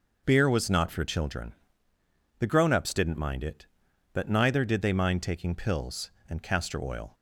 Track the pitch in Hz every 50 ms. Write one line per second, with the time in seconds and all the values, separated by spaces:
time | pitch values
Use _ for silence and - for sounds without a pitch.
0 | _ _ _ _ _ - 131 135 143 143 120 113 - - 95 85 82 - - -
1 | 76 - - 87 78 71 - 60 58 57 - _ _ _ _ _ _ _ _ _
2 | _ _ _ _ _ _ _ _ 123 107 - 156 165 160 135 95 - - - 98
3 | 90 80 80 76 76 71 67 65 69 76 - _ - _ _ _ _ _ _ _
4 | _ _ _ 104 - - 107 107 120 131 131 139 131 104 113 101 101 104 92 95
5 | 92 92 90 87 - - 87 - - 87 85 - - 113 90 73 64 62 - -
6 | - - _ _ _ - 80 80 - - 95 87 85 - - 73 69 65 60 57
7 | 55 58 _ _